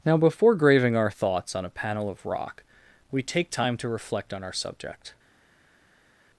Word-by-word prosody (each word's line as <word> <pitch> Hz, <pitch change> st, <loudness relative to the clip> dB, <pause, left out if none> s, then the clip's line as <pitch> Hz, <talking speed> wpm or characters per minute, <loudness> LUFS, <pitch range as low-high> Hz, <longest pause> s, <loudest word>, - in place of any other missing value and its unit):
Now, 160 Hz, +1 st, +5 dB
before 165 Hz, +9 st, +6 dB
graving 135 Hz, -, +6 dB
our 110 Hz, -2 st, +2 dB
thoughts 95 Hz, -3 st, -3 dB
on 95 Hz, 0 st, -4 dB
a -, -, -10 dB
panel 105 Hz, 0 st, -5 dB
of 90 Hz, -, -13 dB
rock, -, -, -7 dB, 0.5 s
we 135 Hz, 0 st, -1 dB
take 175 Hz, +7 st, -2 dB
time 120 Hz, 0 st, 0 dB
to 120 Hz, -, -6 dB
reflect 110 Hz, -2 st, -6 dB
on 95 Hz, -1 st, -9 dB
our 90 Hz, -1 st, -10 dB
subject. -, -, -8 dB
120 Hz, 170 wpm, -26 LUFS, 100-150 Hz, 0.5 s, before